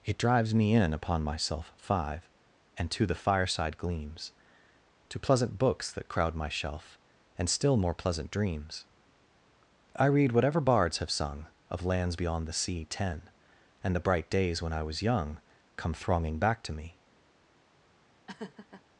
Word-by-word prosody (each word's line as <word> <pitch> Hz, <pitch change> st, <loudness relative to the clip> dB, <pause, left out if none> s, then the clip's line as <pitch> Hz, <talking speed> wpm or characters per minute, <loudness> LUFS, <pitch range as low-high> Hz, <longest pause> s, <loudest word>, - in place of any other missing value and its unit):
It 105 Hz, -, -3 dB
drives 115 Hz, -2 st, +3 dB
me 110 Hz, -1 st, +5 dB
in 100 Hz, -9 st, +5 dB
upon 80 Hz, +1 st, -2 dB
myself 75 Hz, +1 st, -3 dB
five 75 Hz, +5 st, -3 dB, 0.5 s
And 85 Hz, -, -3 dB
to -, -, +2 dB
the -, -, -1 dB
fireside 90 Hz, -5 st, +1 dB
gleams, 80 Hz, -1 st, -7 dB, 0.8 s
To -, -, -8 dB
pleasant -, -, +2 dB
books -, -, +1 dB
that -, -, -10 dB
crowd 80 Hz, -1 st, 0 dB
my 75 Hz, -2 st, -4 dB
shelf, 75 Hz, 0 st, -6 dB, 0.4 s
And 90 Hz, -, -1 dB
still 140 Hz, +7 st, +4 dB
more 90 Hz, -5 st, +1 dB
pleasant 85 Hz, -1 st, -3 dB
dreams. 80 Hz, -6 st, -4 dB, 1.1 s
I 135 Hz, -, +4 dB
read 140 Hz, -1 st, +5 dB
whatever 135 Hz, +8 st, +4 dB
bards 120 Hz, -, +4 dB
have -, -, -4 dB
sung 75 Hz, +1 st, -3 dB, 0.2 s
Of 90 Hz, 0 st, -6 dB
lands 90 Hz, -1 st, 0 dB
beyond 85 Hz, -2 st, -3 dB
the 80 Hz, -, -9 dB
sea, 85 Hz, -2 st, -2 dB
ten 90 Hz, -1 st, -5 dB, 0.5 s
And 95 Hz, -2 st, 0 dB
the 90 Hz, -, -2 dB
bright 90 Hz, -4 st, +2 dB
days 90 Hz, -3 st, +1 dB
when 80 Hz, -1 st, -4 dB
I 80 Hz, 0 st, -3 dB
was 75 Hz, +1 st, -5 dB
young 95 Hz, -9 st, 0 dB, 0.4 s
Come 80 Hz, -, -3 dB
thronging 80 Hz, -1 st, -1 dB
back 115 Hz, +2 st, +2 dB
to -, -, -7 dB
me. 85 Hz, +4 st, -12 dB
85 Hz, 155 wpm, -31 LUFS, 80-100 Hz, 1.1 s, me